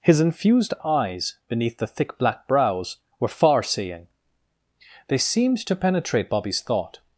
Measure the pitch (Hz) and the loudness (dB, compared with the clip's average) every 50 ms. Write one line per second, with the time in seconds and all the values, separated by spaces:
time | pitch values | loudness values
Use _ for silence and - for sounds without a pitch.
0 | - - 165 151 160 170 160 - - 202 240 254 220 - - - - 160 156 143 | 6 4 4 4 4 0 0 2 2 4 4 4 2 0 -6 -8 -4 -2 0 0
1 | 117 95 90 90 - - - _ _ _ 120 117 117 117 - - 113 - _ - | 0 -2 -6 -8 -8 -10 -10 _ _ _ -4 -2 -2 -4 -2 -4 -8 -8 _ -6
2 | 147 - - _ 123 117 - - _ - 131 143 131 110 92 92 92 - - _ | -6 -6 -4 _ -2 -2 -2 -2 _ 0 0 2 2 0 -2 -4 -6 -10 -14 _
3 | _ _ _ _ 123 113 - - - 156 147 123 - - - - 101 90 87 85 | _ _ _ _ -4 -4 0 2 4 4 4 2 0 -2 -6 -6 -6 -8 -10 -12
4 | 87 _ _ _ _ _ _ _ _ _ _ _ _ _ _ _ _ - - - | -16 _ _ _ _ _ _ _ _ _ _ _ _ _ _ _ _ -20 -20 -20
5 | _ - 139 127 - - - 220 247 262 254 220 - - 185 185 - 185 185 175 | _ -4 -2 -2 -2 -2 0 0 2 2 0 -2 -2 -4 -4 0 0 0 0 0
6 | 165 - - 113 95 - 110 104 95 101 95 - - - 120 101 85 - - - | -2 0 -2 -2 0 0 -4 -4 -2 -4 -6 -6 -4 -2 -2 -2 -2 -6 -14 -20
7 | _ _ _ | _ _ _